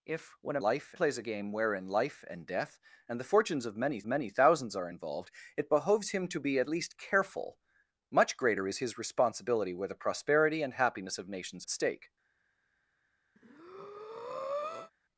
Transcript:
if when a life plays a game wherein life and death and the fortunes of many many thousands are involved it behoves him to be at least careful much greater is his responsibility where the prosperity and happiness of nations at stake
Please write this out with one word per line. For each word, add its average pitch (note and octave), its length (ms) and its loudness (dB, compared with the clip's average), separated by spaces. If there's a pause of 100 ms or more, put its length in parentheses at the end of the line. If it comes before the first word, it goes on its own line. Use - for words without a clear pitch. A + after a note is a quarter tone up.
if - 360 -8
when D3 140 -4
a C#3 60 2
life B2+ 380 0
plays D3 240 2
a A2+ 60 -6
game G#2 300 -4
wherein G#2+ 340 0
life A2 400 0
and E2+ 200 -10
death G2 320 -4 (280)
and A#2+ 120 -4
the B2+ 60 -6
fortunes F#3 420 4
of G2+ 100 -6
many B2 300 -2
many B2 240 -2
thousands C3 460 6
are F2 140 -4
involved D#2 440 -8 (240)
it D3 140 -4
behoves F3+ 400 4
him F#3 180 -2
to E3+ 120 -4
be C3+ 200 2
at B2+ 80 2
least D#3+ 300 -6
careful - 640 -2 (500)
much - 280 2
greater G2 300 2
is G2 100 -4
his A#2+ 200 -4
responsibility A2 760 0
where F#2 140 -4
the F#2 80 -8
prosperity D3+ 680 2
and B2+ 120 -4
happiness A2 440 -2
of F#2+ 100 -10
nations F#2 380 -10
at - 80 -14
stake - 420 -2 (3000)